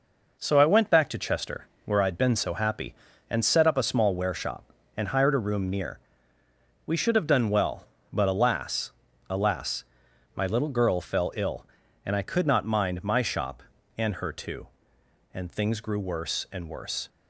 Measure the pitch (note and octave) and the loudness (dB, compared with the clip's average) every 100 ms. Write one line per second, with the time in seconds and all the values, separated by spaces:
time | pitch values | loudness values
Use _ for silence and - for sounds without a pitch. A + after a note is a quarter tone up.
0 | _ _ _ _ - C#3+ D3+ G#3 G#3+ D#3+ | _ _ _ _ 2 6 8 6 6 4
1 | D3 A2 - F2 - - - _ - G#2 | 2 -6 -2 -2 -2 -10 -12 _ 0 2
2 | F#2+ F2 B2+ A#2 F2+ E2+ G#2+ - B1 - | 2 2 2 2 0 -2 -2 -2 -10 -12
3 | - _ _ A2+ A2 E3 D#3+ C#3+ - B2+ | -20 _ _ -2 2 4 4 2 0 2
4 | G#2+ F2+ F#2 E2+ D#2 A#1 _ _ _ - | 2 2 -2 -2 -6 -8 _ _ _ -6
5 | G2+ C3+ C#3 C#3 G#2 G#2 F#2+ G2 D2+ - | -2 2 2 2 0 -2 -2 -2 -4 -10
6 | _ _ _ _ _ _ _ _ - D#3+ | _ _ _ _ _ _ _ _ -4 0
7 | A#3 A3 D3+ C3+ A2 G#2 E2+ A#1+ - _ | 2 2 4 4 4 2 2 -4 -16 _
8 | _ G#2+ G2 F#2+ A#2+ D#2+ C2 - - _ | _ 0 2 4 2 0 -4 -8 -8 _
9 | _ _ _ F#2+ G2+ E2+ - - - _ | _ _ _ 0 0 0 -6 -10 -12 _
10 | _ _ _ - F#2+ A2+ D3+ A#2+ A#2 F2+ | _ _ _ -6 -2 -2 -2 0 2 0
11 | - F#2+ F2 - G2 C2 - _ _ _ | -2 -2 -2 -2 -4 -6 -14 _ _ _
12 | - G2+ G2 F3+ D#3 A2+ G#2 A2 F#2+ F2 | -4 -4 -2 -2 2 0 2 0 0 -2
13 | G2 A#2 A#2+ - C2 - - _ _ - | 0 0 0 -4 -6 -10 -20 _ _ -4
14 | A2 F#2+ E2+ - - C#2+ - _ _ _ | -4 -2 -8 -8 -10 -10 -12 _ _ _
15 | _ _ _ F#2 F2+ - G#2 A2 A2 G#2 | _ _ _ -8 -8 -2 -2 -2 -4 -4
16 | F#2 E2 E2 - - F#2 E2 D2+ G#1+ - | -2 -4 -4 -8 -8 -10 -8 -10 -8 -10
17 | - _ | -10 _